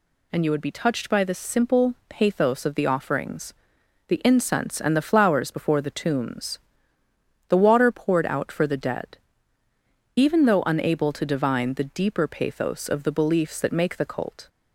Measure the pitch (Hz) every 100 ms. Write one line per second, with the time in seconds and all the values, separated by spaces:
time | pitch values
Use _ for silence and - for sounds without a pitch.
0 | _ _ _ 170 160 151 147 - 233 -
1 | - 208 185 180 - 240 240 247 247 247
2 | _ - 208 - 139 - 147 143 143 135
3 | - 135 - - - _ _ _ _ _
4 | _ 208 240 254 - 143 - - - 156
5 | - 220 202 143 120 143 - 147 139 -
6 | 170 139 117 50 - - _ _ _ _
7 | _ _ _ _ _ 185 208 233 247 -
8 | - 175 160 139 - - 147 143 135 123
9 | - - _ _ _ _ _ _ _ _
10 | _ - 285 330 262 190 - 156 - 160
11 | 147 - 151 139 139 127 123 135 139 -
12 | 196 - 151 - 131 - 69 - - 147
13 | 143 151 156 165 156 - - 165 175 -
14 | 151 - - - - _ _